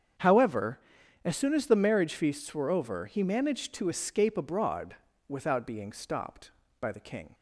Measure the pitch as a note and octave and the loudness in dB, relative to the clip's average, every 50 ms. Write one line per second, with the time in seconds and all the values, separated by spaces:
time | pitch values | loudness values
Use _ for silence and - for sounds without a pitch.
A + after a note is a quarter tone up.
0 | _ _ _ _ - F3+ F#3+ A#3 C4+ G3+ C3+ G#2+ G2 A2 C3 - _ _ - - | _ _ _ _ 6 8 8 8 6 4 2 -2 -2 -2 -6 -10 _ _ -20 -20
1 | - - _ _ _ F3 E3 - - C#4 D#4 D4+ - - A3+ G#3 G3 G#3 A3 G3+ | -20 -20 _ _ _ -4 -2 0 0 2 2 0 4 4 4 6 6 4 4 4
2 | F3 D3+ - - E3 D3 C#3+ D3 - - - D3+ C#3 C3+ F3+ F#3 C3+ A#2 G2 F2 | 2 0 -2 0 0 0 0 -2 -10 -10 -6 -4 -2 0 0 -2 -2 -4 -6 -6
3 | F2+ - - G#3 G3 F#3 G3+ A#3+ C#4 D4+ C#4 - - - - - G#3+ F3 E3 - | -6 -6 -2 -2 0 0 0 0 0 -2 -2 -4 -6 -12 -8 -4 -4 -4 -2 -4
4 | - - _ - G#3 A3 G#3+ F#3+ C#3+ C3 E3 G3+ A3 G2 D#2 F2 E2 F2 - - | -8 -4 _ 2 2 2 0 -4 -6 -4 -4 -2 -2 -2 -2 -4 -8 -12 -14 -20
5 | _ _ _ _ _ - C#3 C3+ - D#3+ C3+ B2 A2 - A#2 G#2+ G2+ G#2 - - | _ _ _ _ _ -10 -10 -6 -2 0 0 0 -2 -6 -8 -8 -8 -10 -12 -14
6 | - - D#3+ B2+ - - - - - - _ _ _ _ _ _ - A2+ G2+ G#2 | -8 -6 -6 -6 -6 -8 -12 -18 -20 -20 _ _ _ _ _ _ -6 -6 -6 -8
7 | _ - - G#2 D#2+ - - _ | _ -12 -12 -12 -12 -14 -20 _